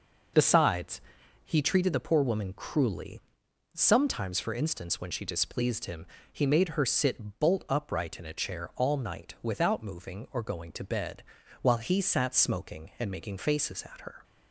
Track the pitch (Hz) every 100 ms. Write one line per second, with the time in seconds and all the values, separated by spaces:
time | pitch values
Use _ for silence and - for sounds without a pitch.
0 | _ _ _ - - 165 143 90 85 -
1 | - - - _ - 156 - 185 180 147
2 | - 160 135 107 95 - - 156 123 85
3 | 87 98 _ _ _ _ _ - - 233
4 | 285 - 95 90 - 110 160 - 87 -
5 | 92 - 98 - - - 123 110 - 82
6 | 82 - - - 139 151 180 156 131 -
7 | 135 - 104 - 151 190 - 143 - 85
8 | 85 - 82 - - 85 85 - 131 143
9 | 110 87 - - 117 101 170 214 104 87
10 | 92 92 - 123 107 87 82 - 98 110
11 | 82 87 - - - - 127 117 - 190
12 | 185 143 127 - - 92 - 80 78 -
13 | 110 95 - 95 - 147 - - - -
14 | - - - _ _